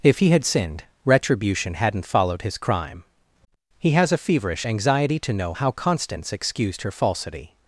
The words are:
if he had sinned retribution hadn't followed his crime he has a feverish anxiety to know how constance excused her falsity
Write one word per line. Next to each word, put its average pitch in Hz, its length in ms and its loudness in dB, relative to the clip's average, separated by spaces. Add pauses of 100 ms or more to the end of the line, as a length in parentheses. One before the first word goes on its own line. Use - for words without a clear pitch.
if 143 160 6
he 185 120 6
had 165 140 4
sinned 82 380 -2 (220)
retribution 104 680 2
hadn't 104 300 -2
followed 90 360 0
his - 160 -6
crime 87 460 -4 (720)
he 165 140 0
has 170 200 4
a 170 60 2
feverish 104 480 -2
anxiety 139 580 0
to - 120 -4
know 92 200 -2
how 135 220 -2
constance - 600 -4
excused 101 500 -4
her 98 100 -4
falsity 80 640 -4 (120)